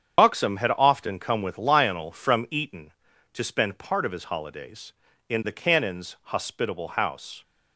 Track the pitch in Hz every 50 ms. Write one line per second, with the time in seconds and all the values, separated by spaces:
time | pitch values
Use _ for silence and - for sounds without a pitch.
0 | _ _ _ - 208 226 - - - 104 101 95 117 117 - - 131 143 139 -
1 | - - 98 90 - - 117 110 98 92 - - 104 135 151 151 135 107 92 85
2 | 78 82 - - - 135 123 113 120 - 156 151 151 - - 85 76 78 _ _
3 | _ _ _ _ _ _ _ - - - - - 113 101 98 _ - - 190 202
4 | 156 107 90 85 - - 90 80 76 73 73 76 69 65 - - - - _ _
5 | _ _ _ _ _ _ 117 113 110 107 - - - 175 170 160 127 98 90 90
6 | 87 - - _ _ - - 98 - - - - 123 101 92 87 85 80 - -
7 | 107 82 69 - - - - - - _ _ _ _ _ _